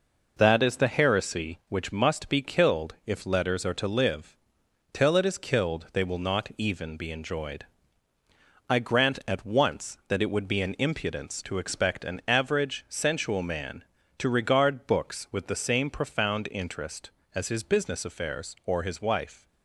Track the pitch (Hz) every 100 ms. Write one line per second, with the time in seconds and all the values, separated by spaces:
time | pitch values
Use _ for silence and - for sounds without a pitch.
0 | _ _ _ - 107 113 127 - 127 -
1 | 147 101 - 90 80 85 _ 98 - 101
2 | 120 - - 143 - - 170 82 80 -
3 | - 98 98 92 90 92 95 87 101 113
4 | 123 76 - _ _ _ _ _ _ -
5 | 139 175 190 - - 120 87 82 85 98
6 | 92 90 92 98 - - 107 87 80 78
7 | 82 80 78 80 76 69 - _ _ _
8 | _ _ _ _ _ _ - 123 113 117
9 | 135 131 - 95 95 117 131 76 - -
10 | _ 98 104 104 98 101 95 - 139 156
11 | - 82 - - - 95 - - 95 -
12 | - 87 - 127 131 147 143 - _ -
13 | 147 175 - 98 87 78 69 - _ _
14 | _ - 135 120 113 135 139 135 - 92
15 | - - - 98 - 98 - 123 139 -
16 | 143 - 104 104 104 101 87 - 76 -
17 | - _ _ 95 - 113 - 208 - -
18 | 110 - 82 67 - - - 87 90 85
19 | 107 101 69 - _ _